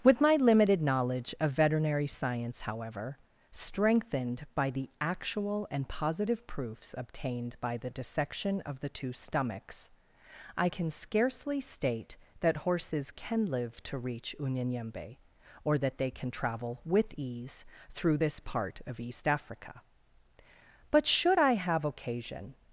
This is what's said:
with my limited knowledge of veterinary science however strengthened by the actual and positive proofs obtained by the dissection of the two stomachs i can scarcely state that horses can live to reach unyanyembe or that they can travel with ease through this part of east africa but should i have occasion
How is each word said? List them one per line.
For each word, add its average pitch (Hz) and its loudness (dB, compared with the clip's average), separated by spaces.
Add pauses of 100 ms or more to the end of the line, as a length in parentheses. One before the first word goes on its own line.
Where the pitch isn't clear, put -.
with 254 10
my 302 6
limited 220 6
knowledge 127 0
of 156 2
veterinary 151 2
science 120 -2
however 113 -6 (320)
strengthened 170 0
by 139 0
the 135 -4 (100)
actual 202 -4
and 139 -4
positive 196 -2
proofs - -8
obtained 123 -6
by 120 -2
the 123 -8
dissection 170 -2
of 135 -8
the 143 -6
two 127 -6
stomachs - -2 (680)
i 175 2
can 170 -2
scarcely 262 0
state 120 -2 (220)
that 160 2
horses 165 0
can 226 -2
live 123 -4
to - -6
reach 120 -6
unyanyembe 123 -4 (480)
or 151 4
that 131 0
they 131 2
can - -4
travel 120 -4
with 202 2
ease 123 -6 (260)
through 156 2
this 151 0
part - -4
of 123 -8
east 120 -4
africa - -4 (1120)
but 302 6
should 370 6
i 285 6
have 175 0
occasion 120 -6 (160)